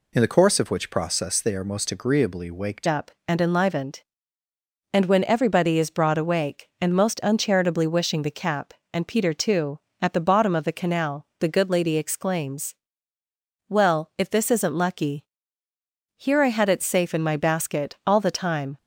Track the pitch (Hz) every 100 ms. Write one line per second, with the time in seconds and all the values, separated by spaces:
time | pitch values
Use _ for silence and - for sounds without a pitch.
0 | _ 127 117 - 196 - 117 92 - -
1 | 85 - 87 - 113 95 98 101 - -
2 | 120 147 110 87 87 87 101 101 170 147
3 | - _ - 170 175 175 190 165 135 -
4 | _ _ _ _ _ _ _ _ _ 202
5 | 185 190 - 226 247 180 165 160 156 -
6 | 156 156 165 170 147 - _ _ 180 180
7 | 220 - 202 214 - 190 180 165 160 170
8 | 170 160 147 - 175 143 - - _ 170
9 | 170 226 180 151 - 190 147 147 _ _
10 | 180 185 165 196 220 165 151 - 175 170
11 | 156 143 _ _ 170 190 190 175 165 156
12 | 151 - 190 180 139 139 - - _ _
13 | _ _ _ _ _ _ _ 202 196 160
14 | 160 - 190 214 - 226 180 147 180 -
15 | 147 147 _ _ _ _ _ _ _ _
16 | _ _ - 294 269 220 208 175 - 185
17 | 175 165 156 151 165 160 - 151 143 -
18 | - 208 202 - 180 156 139 139